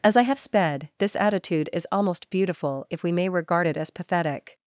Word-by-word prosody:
As 210 +3 +7
I 245 - +9
have 275 +2 +1
sped, 155 - 0
this 200 +1 0
attitude 180 -6 +1
is 175 -1 -4
almost 190 -3 0
beautiful 160 -8 -1
if 170 -2 -7
we 175 - +1
may 180 +2 +1
regard 175 -1 +2
it 160 -3 +1
as 155 +1 -5
pathetic. 170 -4 -3
175 Hz, 200 wpm, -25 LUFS, 160-195 Hz, -, I